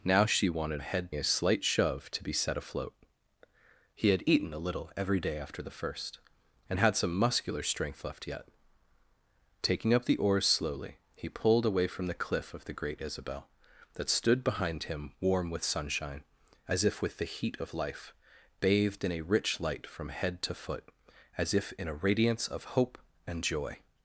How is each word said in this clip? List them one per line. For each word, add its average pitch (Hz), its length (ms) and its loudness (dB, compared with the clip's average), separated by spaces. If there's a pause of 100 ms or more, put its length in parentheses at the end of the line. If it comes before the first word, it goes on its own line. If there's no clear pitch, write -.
Now 95 220 6
she 101 240 2
wanted 78 320 -2
head 90 360 -4
a 71 80 -2
slight - 400 2
shove 76 480 0
to - 120 -8
be - 100 -2
set - 240 -2
afloat. 71 360 -6 (1000)
He 107 140 4
had 95 180 4
eaten 85 260 4
a 76 60 -6
little 85 380 -4
every 95 240 2
day 80 160 -2
after 71 260 -8
the 78 80 -8
first, - 480 -8 (500)
and 92 100 -2
had 104 180 4
some 87 180 0
muscular 101 480 0
strength - 400 -4
left - 240 -8
yet. 71 200 -8 (1160)
Taking 107 300 2
up 123 120 2
the - 120 2
oars 98 300 2
slowly, - 500 -2 (180)
he - 140 -8
pulled 113 360 4
away 95 220 4
from 90 200 -4
the 87 80 -2
cliff - 380 -4
of 80 120 -12
the - 80 -8
Great 73 280 -6
Isabel, 69 460 -8 (480)
that - 140 -4
stood 127 340 4
behind 90 420 0
him 76 360 -6
warm 92 300 2
with 82 120 -4
sunshine, 71 600 -4 (440)
as 92 160 0
if 104 180 2
with - 160 -4
the 87 80 -2
heat - 340 -6
of 80 160 -8
life, - 380 -6 (480)
bathed 101 440 4
in 90 60 0
a 82 100 -2
rich 85 400 2
light 78 240 -2
from 76 240 -8
head 90 340 -4
to - 120 -6
foot - 300 -6 (520)
as 87 180 0
if - 180 2
in 85 140 -6
a 78 80 -4
radiance 110 540 2
of - 160 -6
hope - 340 2 (260)
and 85 180 -4
joy. 71 360 -4 (260)